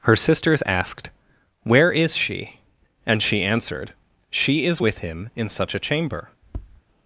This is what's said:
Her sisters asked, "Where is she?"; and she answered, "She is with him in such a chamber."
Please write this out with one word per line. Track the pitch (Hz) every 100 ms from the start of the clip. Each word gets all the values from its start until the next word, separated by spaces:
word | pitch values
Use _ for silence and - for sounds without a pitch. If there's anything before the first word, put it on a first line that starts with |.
Her | -
sisters | 110 - 160 165 147
asked, | - 92 - - - _ _ _ _ _
"Where | 110 123 175
is | 156 160
she?"; | - - 95 - - _ _ _ _
and | - 107
she | - 104
answered, | 95 113 - 73 78 - _ _ _
"She | - - 151
is | 147 170
with | 113 -
him | 87 80 104
in | - 110
such | - 92
a | 101
chamber." | - 147 165 82 - _ _ - - - _ _